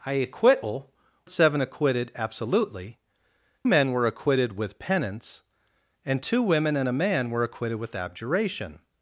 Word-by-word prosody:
I 135 - -4
ACQUITTAL 135 - +2 0.4
seven 160 -5 +4
acquitted 130 -3 -1
absolutely, 110 - -3 0.7
men 145 - +5
were 125 -1 +1
acquitted 125 -2 +1
with 105 -1 -6
penance, 130 - -3 0.6
and 135 -1 -1
two 240 - +1
women 155 -6 +2
and 135 -2 0
a 125 +3 -1
man 130 - +1
were 120 0 -1
acquitted 115 -1 -4
with 115 0 -9
abjuration. 125 - -4
130 Hz, 135 wpm, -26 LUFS, 115-155 Hz, 0.7 s, men